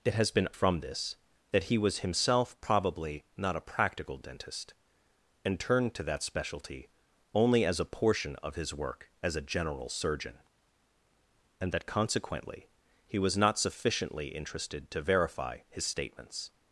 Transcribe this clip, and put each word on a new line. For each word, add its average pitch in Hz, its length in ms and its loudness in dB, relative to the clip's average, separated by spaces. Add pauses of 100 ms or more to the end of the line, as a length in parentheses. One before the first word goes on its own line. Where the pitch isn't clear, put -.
It 98 120 2
has 110 160 4
been 98 200 2
from 90 300 2
this - 340 -8 (360)
that 95 120 4
he 117 140 2
was 104 220 2
himself 123 600 0
probably 80 640 0 (120)
not 95 200 -2
a 80 60 -4
practical - 560 -2
dentist, - 560 -14 (720)
and 95 160 0
turned 123 360 2
to 80 80 -6
that 73 180 -4
specialty - 680 -8 (440)
only 117 320 6
as 85 140 2
a 82 60 0
portion 107 520 0
of 76 180 -8
his 80 180 -6
work 71 360 -8 (140)
as 85 120 0
a 76 60 -2
general 69 480 -4
surgeon, - 500 -4 (1200)
and 90 120 -2
that 87 160 -4
consequently - 800 -4 (400)
he 107 100 -2
was 95 200 2
not 104 200 6
sufficiently 87 680 -2
interested - 640 -8
to 82 100 -4
verify 78 580 2 (100)
his - 160 -6
statements. - 680 -8 (200)